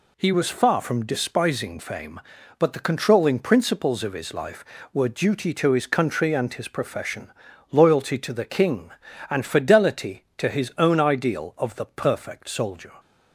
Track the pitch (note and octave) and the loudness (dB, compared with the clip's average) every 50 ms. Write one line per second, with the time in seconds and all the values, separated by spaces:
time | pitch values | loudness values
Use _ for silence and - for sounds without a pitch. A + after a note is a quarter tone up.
0 | _ _ _ _ - F#3+ F#3 F3 E3 - - - - B3 F#3 A2+ - - B2 A#2+ | _ _ _ _ 0 2 2 2 0 -2 0 2 2 2 2 2 -2 -4 -4 -4
1 | A2+ G#2+ G#2 - - - _ F3 E3+ E3+ C#3+ A2 G#2+ F#2+ E2+ E2 - - G2 E2 | -2 -4 -4 -6 -6 -2 _ 0 0 0 -2 -4 -6 -8 -10 -12 -12 -10 -10 -10
2 | D#2 D#2 D#2+ - _ - - - - - - _ E3 D#3 - - - - E3 - | -10 -12 -16 -18 _ -20 -20 -20 -20 -20 -4 _ -2 -2 -2 -8 -6 -4 -4 0
3 | - - G#3+ G3 D#3+ D3 C3 A#2+ - - G#3+ B3+ A3+ - G#3+ - - C#3+ B2 G#2 | 4 6 6 6 6 4 2 0 2 4 4 4 4 2 -4 -2 -2 -2 -2 -2
4 | A2 G#2 F#2+ E2+ D#2+ - - F2 D#2+ E2+ F#2 - - - - - - - _ C#3 | -6 -6 -6 -8 -12 -8 -8 -8 -8 -10 -12 -16 -20 -20 -20 -20 -20 -6 _ -2
5 | C3 A#2+ A2 - F3 G#3 G#3 - - F3+ C#3+ - - C#3+ C3 B2+ - - - - | -2 -2 -2 0 0 0 0 0 -4 -6 -4 0 0 2 2 2 0 0 0 0
6 | E3 D3 - - E3+ D#3+ D#3 C3+ B2+ A#2+ - - A#2 - - - B2+ - - G#2 | 0 0 0 -2 -2 0 0 0 -2 -2 -4 -10 -12 -10 -8 -8 -8 -6 -8 -8
7 | - - - G#2+ G#2 - _ _ - - - _ _ _ - C#3+ E3 E3 D#3 C#3 | -8 -8 -10 -10 -14 -18 _ _ -20 -20 -20 _ _ _ 6 6 8 8 6 2
8 | C3 - C#3 A#2+ - - B2 A2+ A2 _ - - G3 F3+ C3 F#2 D#2 - - _ | 0 -2 -6 -6 -6 -8 -8 -8 -8 _ 0 2 2 2 0 -6 -8 -18 -20 _
9 | _ - - - - - D3 C#3 - - - D3 C3 C3 G#3 A3 G3+ D#3+ - - | _ -20 -18 -18 -10 -4 -4 -4 -4 0 0 0 6 6 6 6 6 2 -2 -4
10 | - G#2 F#2 - _ _ _ - - B2+ - C#3+ B2+ A#2+ - - D#3+ E3+ E3+ D#3+ | -10 -10 -10 -12 _ _ _ -4 -4 -2 -2 -2 -4 -4 0 2 2 4 4 4
11 | D3+ D3 C#3+ B2+ B2+ B2+ G2 D#2 D#2 F2 _ - C3 A#2 - - A2+ _ _ - | 4 2 2 2 0 -2 -2 -2 -8 -12 _ -6 -6 -6 -4 -10 -12 _ _ -2
12 | - D3 A#2 - - - F2+ _ _ - - - A#2 G2+ F#2 F2 - - - - | 0 0 0 0 -8 -16 -16 _ _ -12 -6 -6 -6 -6 -6 -12 -18 -20 -20 -20
13 | _ _ _ _ _ _ | _ _ _ _ _ _